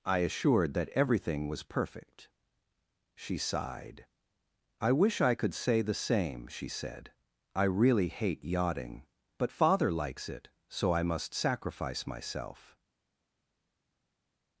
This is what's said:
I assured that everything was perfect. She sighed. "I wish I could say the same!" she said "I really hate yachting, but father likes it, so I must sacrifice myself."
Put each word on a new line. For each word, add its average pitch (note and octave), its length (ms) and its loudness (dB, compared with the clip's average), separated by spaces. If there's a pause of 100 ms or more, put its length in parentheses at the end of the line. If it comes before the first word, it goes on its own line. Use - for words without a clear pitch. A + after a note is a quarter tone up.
I F#2 160 2
assured F2+ 540 2
that E2 160 0
everything F#2+ 580 0
was D2 160 -4
perfect. - 680 -8 (840)
She - 220 -4
sighed. B1+ 680 -6 (760)
"I A2+ 100 4
wish F#3 300 2
I B2 140 4
could G#2+ 200 0
say A2+ 280 2
the G#2 120 0
same!" C#2+ 540 0
she - 200 -8
said - 440 -10 (420)
"I G2 100 2
really G2 440 4
hate F2 360 -2
yachting, D2 600 -2 (320)
but B2 140 -2
father D#3+ 400 2
likes D2+ 400 -4
it, B1+ 180 -12 (200)
so - 240 0
I E2+ 100 2
must E2+ 320 -2
sacrifice E2 720 -4
myself." - 720 -10 (1800)